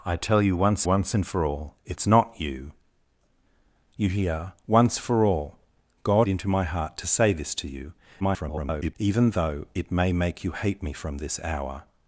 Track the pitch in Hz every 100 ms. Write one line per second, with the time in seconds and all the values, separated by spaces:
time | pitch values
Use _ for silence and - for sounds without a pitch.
0 | 95 85 - 107 101 90 98 104 85 98
1 | 95 107 87 95 76 71 73 _ - -
2 | 101 113 - - 73 65 71 - _ _
3 | _ _ _ _ _ _ _ _ _ -
4 | 101 101 92 80 87 - - 110 120 -
5 | - 117 107 82 73 - _ _ _ _
6 | 104 104 110 92 101 95 85 85 76 -
7 | - - 110 82 71 - 76 67 69 -
8 | _ - 98 95 76 73 71 78 80 -
9 | 101 101 120 95 80 73 - 95 - 90
10 | 92 87 87 - 92 - 104 98 78 71
11 | 80 71 76 - 82 78 67 69 - _